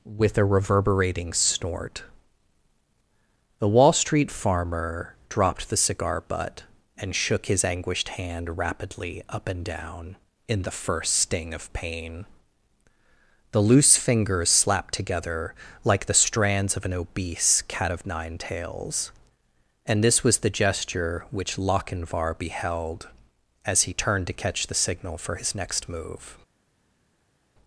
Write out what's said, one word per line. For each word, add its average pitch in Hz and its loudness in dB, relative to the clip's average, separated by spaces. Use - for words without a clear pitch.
With 107 0
a 101 6
reverberating 98 2
snort - -2
the 107 2
Wall 127 8
Street - 2
Farmer 85 -2
dropped - 0
the 110 0
cigar 85 0
butt 87 -8
and 92 -6
shook - 0
his 98 2
anguished 90 -2
hand 85 -6
rapidly 87 -6
up - -8
and 90 -4
down, 82 -10
in 101 0
the 85 -4
first - -2
sting 82 0
of - -12
pain. 82 -8
The 110 4
loose 123 10
fingers 98 0
slapped - 2
together 82 -4
like 101 2
the - 0
strands 101 2
of 98 -6
an 92 -2
obese 87 0
cat 87 -2
of 85 -6
nine 82 -8
tails. 87 -6
And 107 4
this 117 4
was 117 4
the 110 0
gesture 87 -2
which - -6
Lochinvar 90 -2
beheld, 85 -6
as 95 2
he 92 -4
turned 98 0
to - -6
catch - -4
the - -6
signal 85 -4
for 87 -6
his - -6
next - -6
move. 82 -10